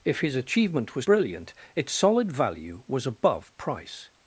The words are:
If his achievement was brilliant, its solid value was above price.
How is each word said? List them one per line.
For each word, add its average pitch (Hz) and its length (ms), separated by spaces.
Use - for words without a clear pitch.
If - 180
his 147 140
achievement 151 600
was 131 140
brilliant, 101 500
its - 160
solid 214 400
value 87 560
was 131 180
above 117 520
price. - 520